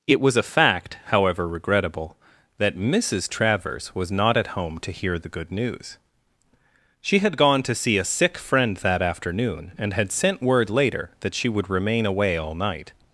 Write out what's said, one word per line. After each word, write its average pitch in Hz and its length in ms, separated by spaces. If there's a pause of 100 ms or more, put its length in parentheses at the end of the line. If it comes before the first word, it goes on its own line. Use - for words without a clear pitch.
It 131 140
was 131 140
a 113 80
fact, 120 640
however 92 420
regrettable, 85 680 (400)
that 104 200
Missus 117 500
Travers 104 680
was 92 160
not 107 260
at - 180
home 80 240
to - 120
hear 87 280
the 82 100
good 82 240
news. 107 460 (1040)
She 202 180
had 185 180
gone 139 240
to 127 120
see 110 240
a 92 60
sick - 340
friend 123 400
that 92 240
afternoon, 87 760
and 107 160
had 104 180
sent 190 300
word 123 280
later 127 500
that - 140
she - 140
would 104 220
remain 107 360
away 98 320
all 78 160
night. 85 380 (220)